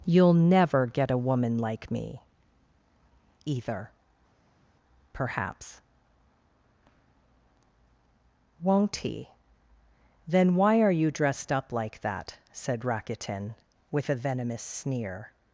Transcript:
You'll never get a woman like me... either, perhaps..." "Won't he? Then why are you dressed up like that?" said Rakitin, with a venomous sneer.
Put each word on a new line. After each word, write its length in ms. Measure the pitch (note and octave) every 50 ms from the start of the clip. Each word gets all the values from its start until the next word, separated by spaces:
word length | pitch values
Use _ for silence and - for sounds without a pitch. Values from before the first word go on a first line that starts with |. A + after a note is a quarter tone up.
| -
You'll 300 | - E3+ F3+ F3+ F3 E3+
never 540 | E3+ E3 E3+ F#3 F#3+ F3+ D3+ - C3+ B2+
get 240 | A#2+ - C#3 C3+ B2+
a 60 | B2+
woman 420 | B2+ B2 C3 C3 B2 B2 A#2 A#2 A#2
like 320 | A2+ A2 A2 A2 - -
me... 300 | A#2 A2+ A2 A2 C3 - _ _ _ _ _ _ _ _ _ _ _ _ _ _ _ _ _ _ _ _ _ _ _ _ _
either, 460 | D3+ D3 B2 - - A2+ F#2 G#2 - _ _ _ _ _ _ _ _ _ _ _ _ _ _ _ _ _ _ _ _ _ _ _ _
perhaps..." 680 | - - C3 B2 - B2 F#2+ F#2+ - _ - - - - _ _ _ _ _ _ _ _ _ _ _ _ _ _ _ _ _ _ _ _ _ _ _ _ _ _ _ _ _ _ _ _ _ _ _ _ _ _ _ _ _ _ _ _ _ _ _ _ _ _ _ _ _ _ _ _
"Won't 360 | E3+ F#3 F#3+ G3 G#3 G#3 - -
he? 320 | - - A2 - B2+ - _ _ _ _ _ _ _ _ _ _ _ _ _ _ _ _ _ _ _ E3
Then 260 | D#3+ F#3 F#3 F#3 F3
why 260 | F3+ G3 G#3 A3 A3+
are 120 | A3 G3+
you 180 | F3+ D#3+ D#3+ D#3
dressed 400 | C#3 - D3+ C#3 C3+ - - -
up 220 | D3 C3+ - -
like 300 | B2 A#2 A2 A2 - -
that?" 360 | - G#2+ G2 F#2 - - - _ _ _
said 320 | _ - - - B2 A2+ A#2
Rakitin, 720 | B2 A#2 G#2+ - - A2+ - - - G#2 G2 G2+ G#2+ A2+ _ _ _ _ _ _ _
with 180 | - C#3+ C3+ -
a 60 | C#3+
venomous 480 | A#2+ A#2 C#3 C3 B2+ A#2+ A#2+ A#2 A#2
sneer. 680 | - - - - - C#3 C3+ B2 A2+ F#2+ F#2 F#2+ A2 - _ _ _ _